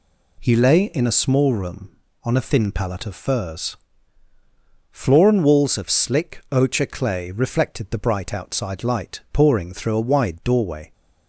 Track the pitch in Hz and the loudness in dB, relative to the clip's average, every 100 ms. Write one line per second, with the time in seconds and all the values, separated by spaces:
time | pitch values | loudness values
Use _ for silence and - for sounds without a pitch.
0 | _ _ _ - - 117 123 165 202 143 | _ _ _ -6 0 4 4 4 2 -2
1 | 120 - - 135 143 110 92 87 98 _ | 0 0 0 2 2 0 -4 -10 -18 _
2 | _ _ 120 127 - 127 104 - 92 90 | _ _ -2 -2 0 0 0 -2 -4 -6
3 | 107 - - 131 87 80 - - _ _ | -10 -8 -4 -2 -4 -8 -12 -12 _ _
4 | _ _ - _ _ _ _ _ _ - | _ _ -20 _ _ _ _ _ _ -6
5 | - 143 202 208 147 147 143 - 92 - | 4 6 6 6 4 4 2 -2 -4 -4
6 | - 131 - - _ 131 131 - 139 - | 0 -2 -2 -16 _ 0 0 0 -4 -4
7 | 123 90 87 98 127 - 160 - 101 107 | -4 -4 -6 -4 -2 -2 -4 -6 -8 -2
8 | 120 101 92 101 - - 98 98 123 117 | -2 -2 -4 -8 -8 -8 -6 -4 -4 -4
9 | - - _ - 151 113 87 90 117 110 | -6 -16 _ 2 4 4 -2 -6 -2 -2
10 | 117 139 110 82 123 123 98 76 78 _ | 0 0 0 -4 0 0 0 -6 -14 _
11 | _ _ | _ _